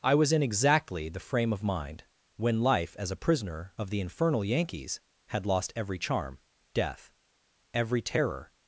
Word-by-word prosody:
I 135 - +6
was 155 0 +6
in 160 -1 +5
exactly 115 - +3
the - - -8
frame 115 -3 +1
of 105 0 -6
mind 80 -7 -3 0.3
when 115 0 +1
life 90 -10 +3
as 100 -2 -4
a - - -3
prisoner 95 - -1
of 105 -3 -5
the 105 - -1
infernal 100 - +1
Yankees 105 - -1 0.3
had 105 -2 -3
lost 95 -2 +1
every 100 -5 -4
charm; 70 -5 -2 0.3
death, - - -2 0.6
every 120 0 +1
terror." - - -1
105 Hz, 165 wpm, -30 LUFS, 90-125 Hz, 0.6 s, I